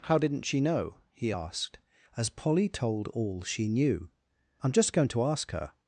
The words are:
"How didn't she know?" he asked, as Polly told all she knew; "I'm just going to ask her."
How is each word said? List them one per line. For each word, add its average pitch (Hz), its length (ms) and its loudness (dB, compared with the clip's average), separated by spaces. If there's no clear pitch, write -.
"How 160 140 4
didn't 143 280 0
she 139 160 0
know?" 139 360 0
he 113 200 -2
asked, 85 500 -6
as 117 120 -2
Polly 175 400 0
told 110 400 -2
all 98 340 -2
she 107 260 -2
knew; 110 400 2
"I'm 131 80 2
just 220 220 4
going 117 160 4
to 117 140 0
ask 147 280 -2
her." 76 220 -6